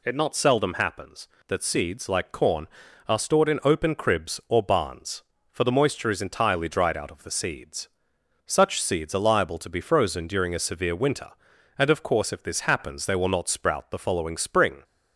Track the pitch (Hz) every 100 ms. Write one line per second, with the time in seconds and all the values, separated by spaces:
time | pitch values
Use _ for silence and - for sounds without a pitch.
0 | 120 131 151 - 147 117 98 85 92 -
1 | 67 - - _ _ 92 - 143 87 104
2 | - 92 - - 127 80 78 - - -
3 | - 110 - 156 156 147 135 160 165 147
4 | - 85 82 - _ 117 101 95 71 64
5 | - - _ _ _ - 123 131 147 -
6 | 113 95 98 - 110 90 82 95 87 78
7 | 71 78 - - 92 69 - - - _
8 | _ _ _ _ - - 190 - - 90
9 | 78 98 107 107 92 85 - 87 - 160
10 | 101 90 82 98 90 85 - 87 87 87
11 | 139 - - - _ _ _ - 139 151
12 | - 117 101 101 - 82 - 139 - 71
13 | - 95 92 92 - - 90 73 _ 98
14 | - 90 82 82 - 185 120 69 _ _
15 | _